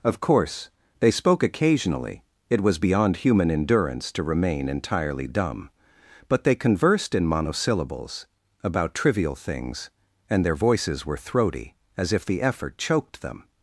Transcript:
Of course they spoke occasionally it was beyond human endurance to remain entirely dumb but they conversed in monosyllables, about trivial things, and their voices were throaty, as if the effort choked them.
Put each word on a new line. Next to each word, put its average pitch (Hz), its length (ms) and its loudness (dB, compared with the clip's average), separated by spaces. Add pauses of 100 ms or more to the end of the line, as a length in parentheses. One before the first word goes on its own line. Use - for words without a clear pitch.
Of 113 160 0
course - 500 0 (300)
they 117 120 6
spoke 180 320 2
occasionally 90 800 -2 (260)
it 113 120 2
was 92 180 2
beyond 95 380 2
human 101 320 4
endurance 78 640 0
to 85 100 -4
remain 80 440 0
entirely 71 600 -4
dumb 80 420 -4 (580)
but - 180 0
they 131 100 4
conversed 151 580 2
in 87 140 2
monosyllables, 78 1000 -4 (380)
about 87 300 -2
trivial 98 420 0
things, 64 540 -10 (400)
and 95 160 2
their 82 100 2
voices 90 520 0
were 76 100 -4
throaty, 87 580 -4 (220)
as 95 160 -2
if 101 100 0
the 95 200 -2
effort 120 340 -4
choked - 460 -4
them. 101 220 -12 (180)